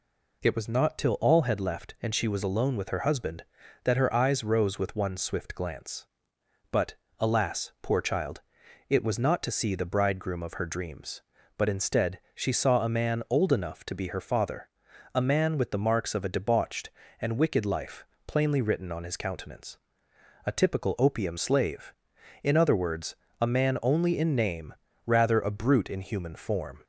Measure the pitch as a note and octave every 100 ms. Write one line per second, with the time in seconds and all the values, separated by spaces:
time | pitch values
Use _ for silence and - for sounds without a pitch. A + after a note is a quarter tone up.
0 | _ _ _ _ A#2 A2 G#2+ A#2+ D3+ -
1 | C3+ G#2 A#2+ E3 B2 G2+ F#2 E2+ - -
2 | A2+ - A2+ G2+ G2 G2 C3 A#2+ F#2+ F#2
3 | C#3 C#3 E2 E2 - _ - - - B2
4 | C3 A#2+ C3 C#3+ G#2+ A2+ G2+ - F#2+ G#2
5 | G2+ F#2 - F#2+ - - F2+ C#2+ - -
6 | - _ _ _ _ _ _ A2 F#2 -
7 | _ _ A2+ A2+ F2 - - _ - F#2+
8 | - F2+ C#2+ - _ _ - - _ C3+
9 | A2 G#2 C3 E3+ - - G#2+ F#2 F2+ G2+
10 | G2+ G2 F#2+ F2 E2+ - F2 F2+ E2+ C#2
11 | - - _ _ _ - G#2 G2 - B2+
12 | F2 F#2 _ - - B2 C3+ B2 A#2 A#2
13 | A#2 A#2 - C3+ F3+ A#2+ E2+ - - F2+
14 | F#2 G2 - A#2+ F#2+ - - _ _ -
15 | - B2+ B2+ D3 D#3+ D#3 B2+ G2+ A2 A2+
16 | - G2+ F#2+ F#2 G#2 A#2 - - - _
17 | - _ A2+ A2+ D#3+ B2+ G#2 E2 C2+ -
18 | - _ - D3+ D3+ C#3+ G#2+ G2 F2+ E2+
19 | F2 - G2 F#2 D#2+ C2 - - _ _
20 | _ _ - _ - - - A#2+ G2 -
21 | C3+ - F#2 E2+ - C#3 F#2 - - _
22 | _ _ - - C#3 D3+ D#3+ G#2 F2 E2
23 | - - _ _ A#2+ B2 C3 C3 B2+ D#3+
24 | F3 E3+ D#3+ C3 G#2+ E2 D#2 - _ _
25 | - A#2 A2+ A2+ G#2 G#2 A#2 C3+ - F#2+
26 | F#2+ G2+ E2+ D#2+ - G2+ D2+ C2